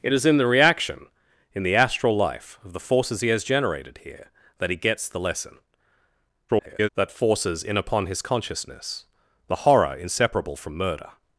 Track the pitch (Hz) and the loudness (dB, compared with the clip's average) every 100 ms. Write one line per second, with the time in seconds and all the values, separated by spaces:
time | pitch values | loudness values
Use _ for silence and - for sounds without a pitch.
0 | 123 135 147 147 123 127 156 165 - 69 | 0 2 4 4 4 6 6 4 -6 -8
1 | - _ _ _ _ 101 92 104 127 - | -18 _ _ _ _ -6 0 4 2 2
2 | 120 107 90 57 - - 98 87 - 127 | 0 2 0 -2 -16 -20 -14 -14 0 0
3 | 123 104 117 113 - 135 123 76 65 - | 0 -2 0 0 0 0 0 -4 -10 -18
4 | - - - _ _ _ 90 85 110 110 | -18 -18 -20 _ _ _ -4 0 0 -2
5 | - 90 90 - - - _ _ _ _ | -6 -4 -4 -4 -10 -18 _ _ _ _
6 | _ _ _ _ _ 110 - - 107 - | _ _ _ _ _ -2 -2 -4 -2 0
7 | 98 - 117 104 95 82 - 104 - 110 | -4 0 0 2 0 -4 -2 -4 0 -2
8 | 95 92 - 123 - - - - - - | -2 -6 -4 -4 -4 -10 -12 -14 -14 -14
9 | _ _ _ _ _ 90 143 135 76 67 | _ _ _ _ _ 0 6 6 4 -2
10 | 90 - 117 98 76 73 - 78 92 78 | -8 0 0 0 -4 -10 -10 -4 -4 -4
11 | - _ _ | -10 _ _